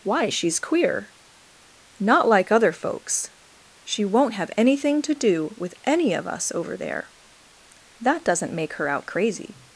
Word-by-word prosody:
"Why, 210 +2 +1
she's 170 -3 0
queer, - - -1 0.9
not 220 +5 +5
like 200 -3 +5
other 225 0 +6
folks. - - -3 0.5
She 215 - -2
won't 235 +5 +3
have 170 -6 -5
anything 280 +6 +3
to 305 - 0
do 195 - 0
with 180 0 -8
any 315 +5 +2
of - - -4
us - - -3
over - - -5
there," - - -7 0.9
"That 270 +7 +1
doesn't 175 -2 0
make 155 -2 -5
her 150 -3 -3
out 140 - -3
crazy." 225 0 -3
220 Hz, 155 wpm, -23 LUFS, 180-285 Hz, 0.9 s, other